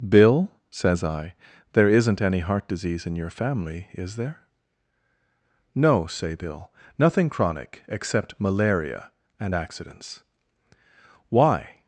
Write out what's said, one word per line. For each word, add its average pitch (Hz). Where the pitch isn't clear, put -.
"Bill," 110
says 90
I, 80
"there 104
isn't 113
any 92
heart 95
disease 85
in 85
your 85
family, 90
is 92
there? 123
"No," 135
say 82
Bill, 80
"nothing 165
chronic 82
except -
malaria 95
and 95
accidents. -
Why?" 117